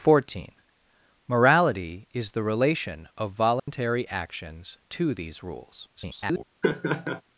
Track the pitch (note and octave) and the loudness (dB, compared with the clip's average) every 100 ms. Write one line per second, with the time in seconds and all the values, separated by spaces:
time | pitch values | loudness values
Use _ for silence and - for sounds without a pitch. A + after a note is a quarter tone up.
0 | - D3+ C3 F#2+ - _ _ _ _ _ | 8 6 4 -8 -8 _ _ _ _ _
1 | _ _ - B2 B2 D#3+ E3+ G2 E2+ F2+ | _ _ -2 6 6 8 4 0 -6 -10
2 | - B2 G#2+ A2+ G#2+ A2 C#3 D#3+ - D#2 | -8 -6 -4 -2 -2 2 2 2 -6 -10
3 | D#2+ - G#2+ G2+ A2+ B2 - - A#2 A#2+ | -14 -8 -8 2 2 2 -4 -4 -2 -2
4 | - G2 E2+ - E2 D#2+ E2+ - _ - | -2 -6 -6 -10 -12 -14 -16 -18 _ -2
5 | E3+ B2 E2 D2+ F2+ C2 B1+ - - - | -2 -2 -8 -10 -10 -12 -12 -20 -20 -14
6 | E2+ - G2+ - - _ D3+ D#3 D#3 D3 | -14 -8 -4 -4 -6 _ -2 0 -4 -4
7 | - C3+ _ | -4 -10 _